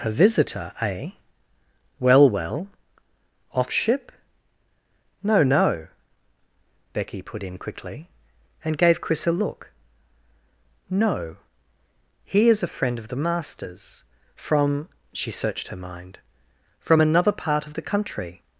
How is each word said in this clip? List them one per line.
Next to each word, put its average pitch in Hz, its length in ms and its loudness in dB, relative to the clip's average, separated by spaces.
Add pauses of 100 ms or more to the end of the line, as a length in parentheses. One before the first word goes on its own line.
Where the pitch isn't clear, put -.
"A 117 60 -2
visitor, 113 600 2 (100)
eh? 107 300 -4 (880)
Well, 131 280 8
well. 104 420 -2 (840)
Off - 160 0
ship?" - 420 -2 (1080)
"No 202 220 4
no!" 131 460 2 (1000)
Becky 101 300 -6
put 98 240 -10
in 90 140 -8
quickly, 107 520 -10 (540)
and 160 140 -2
gave 170 240 2
Chris - 260 -2
a 170 40 2
look. 175 400 -4 (1160)
"No. 139 460 -2 (880)
He 220 240 4
is 220 160 4
a 165 40 -4
friend 123 300 -2
of 110 120 -12
the 123 80 -4
master's, 151 880 -6 (320)
from" 147 520 0 (240)
she - 200 -6
searched - 360 -4
her 92 80 -8
mind 92 440 -12 (600)
"from 156 220 2
another 165 320 4
part 151 340 -4
of 151 100 -14
the - 80 -8
country. 98 640 -6 (160)